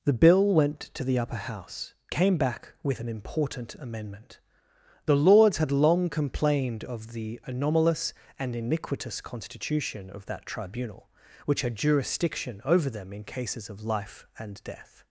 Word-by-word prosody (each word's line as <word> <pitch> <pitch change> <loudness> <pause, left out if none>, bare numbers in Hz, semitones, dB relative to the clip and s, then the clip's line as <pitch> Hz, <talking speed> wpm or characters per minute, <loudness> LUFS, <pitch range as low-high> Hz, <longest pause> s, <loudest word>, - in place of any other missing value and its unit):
The 145 - +3
Bill 185 - +7
went 150 -1 +3 0.2
to - - -4
the 130 -1 +1
Upper 120 0 -4
House, 100 -3 -7 0.2
came 190 +1 +3
back 130 -6 -2
with 135 -4 -1
an 120 - -6
important 120 +2 -4
amendment. 110 -5 -10 0.7
The 145 - +5
Lords 200 +6 +8
had 155 -2 0
long 165 +5 +4
complained 145 -5 0
of 115 -2 -9
the 115 0 -6
anomalous 155 +5 +1 0.2
and 130 -3 -3
iniquitous 125 0 -3
constitution 115 -2 -5
of 100 0 -13
that - - -8
tribunal 115 +2 -7 0.4
which 145 - +2
had 120 -3 -2
jurisdiction 145 - 0
over 160 -1 +4
them 100 -5 -10
in 105 +1 -10
cases 115 -2 -6
of 105 0 -12
life 110 -1 -4
and 105 -2 -11
death. - - -13
125 Hz, 150 wpm, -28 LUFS, 110-150 Hz, 0.7 s, Lords